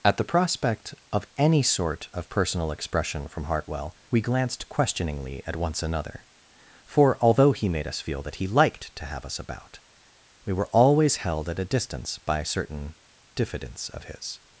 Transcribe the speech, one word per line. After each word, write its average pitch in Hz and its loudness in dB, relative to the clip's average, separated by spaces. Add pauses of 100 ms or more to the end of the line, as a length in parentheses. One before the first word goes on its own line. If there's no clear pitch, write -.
At 101 4
the 110 0
prospect - -2 (180)
of 101 -2 (100)
any 151 4
sort 82 -2
of - -8
personal 87 0
expression 76 -4
from 78 -8
Hartwell, 76 -4 (140)
we 120 2
glanced 123 -2
questioningly 71 -2
at - -6
once 82 -2
another; 80 -4 (640)
for 139 4
although 120 8
he 107 0
made 78 -2
us 69 -8
feel 71 -4
that 73 -8
he 95 -2
liked 127 0
to - -10
have 71 -10
us - -8
about, - -12 (640)
we 101 -4
were 92 -2
always 143 6
held 78 -2
at 85 -4
a 92 -2
distance - -4
by 78 -2
a 80 -4
certain 76 -6 (400)
diffidence - -6
of - -12
his. - -14 (200)